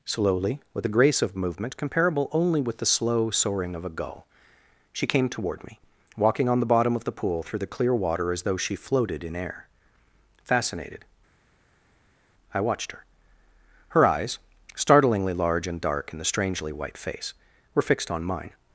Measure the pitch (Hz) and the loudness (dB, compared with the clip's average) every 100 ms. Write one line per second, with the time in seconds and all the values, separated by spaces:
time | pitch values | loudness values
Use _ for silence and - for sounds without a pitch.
0 | - - 101 92 95 143 _ - 107 107 | -6 0 2 2 0 -4 _ -6 0 4
1 | 143 139 110 98 90 87 104 - 143 165 | 4 4 -2 -2 -4 -4 -8 -6 -4 0
2 | 175 147 143 160 175 160 123 - 110 - | 0 0 -2 0 2 2 -2 -4 -2 0
3 | 117 117 113 - 107 101 90 85 87 80 | 0 0 0 0 0 0 -2 -6 -8 -8
4 | 69 - _ _ _ _ _ _ _ - | -8 -10 _ _ _ _ _ _ _ -4
5 | 123 139 127 - 90 80 - - _ _ | 2 2 2 -2 -4 -4 -12 -20 _ _
6 | _ - 107 110 123 123 117 117 120 117 | _ 2 2 4 2 2 4 4 4 0
7 | 113 - 101 85 - 101 - - 123 123 | -4 -4 -2 -2 -4 -6 -6 -2 0 2
8 | 90 85 87 87 104 95 - 95 - 135 | 0 0 0 -2 -2 -2 -2 -6 0 0
9 | 107 78 80 85 90 - - _ _ _ | 0 -4 -6 -6 -8 -10 -18 _ _ _
10 | _ _ _ _ - 123 - 85 - - | _ _ _ _ 0 0 0 -8 -10 -14
11 | - _ _ _ _ _ _ _ _ _ | -20 _ _ _ _ _ _ _ _ _
12 | _ _ _ _ _ 98 110 104 - - | _ _ _ _ _ -2 -2 -2 -6 -12
13 | _ _ _ _ _ _ _ _ _ 165 | _ _ _ _ _ _ _ _ _ 6
14 | 117 76 98 - _ _ - - - 143 | 6 4 -4 -10 _ _ -20 -6 6 8
15 | 135 104 95 87 85 85 85 85 80 71 | 8 2 0 0 2 2 -2 -4 -2 -2
16 | - 80 80 - 95 90 78 73 69 - | -6 -6 -4 0 -2 -2 -6 -6 -8 -8
17 | - - - - _ _ _ - - 139 | -10 -8 -10 -12 _ _ _ -4 0 -2
18 | - 82 87 87 87 _ _ | 0 -4 -4 -6 -8 _ _